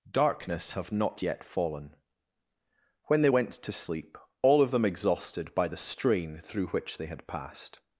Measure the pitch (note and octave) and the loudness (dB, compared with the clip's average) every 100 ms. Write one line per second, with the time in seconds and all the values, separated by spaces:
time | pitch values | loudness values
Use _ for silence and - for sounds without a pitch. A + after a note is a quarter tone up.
0 | - B2+ D3 - - E2+ - G2 F2 G#2+ | -2 2 2 0 -6 -4 -2 -4 -4 0
1 | G#2+ - F2 - - - E2+ D2 D2 _ | 0 0 -4 -4 -6 -2 -2 -4 -12 _
2 | _ _ _ _ _ _ _ _ _ _ | _ _ _ _ _ _ _ _ _ _
3 | - D3+ D3 B2+ A#2+ - - - - D#2+ | 0 4 6 4 0 -6 -4 -4 -2 -6
4 | - - - _ C3 D3 C3 B2 G#2+ E2+ | -6 -20 -20 _ 6 6 6 4 2 2
5 | G2+ E2+ - - D#2+ - F2 E2 - - | 0 0 -2 -6 -4 -2 -2 0 -2 2
6 | C3 G2+ E2 D#2 - G#2+ F2+ - - - | 2 2 -2 -10 -6 -4 -2 -2 -4 -8
7 | E2 D#2+ - D#2 C2+ - - - _ | -8 -10 -8 -10 -8 -12 -12 -14 _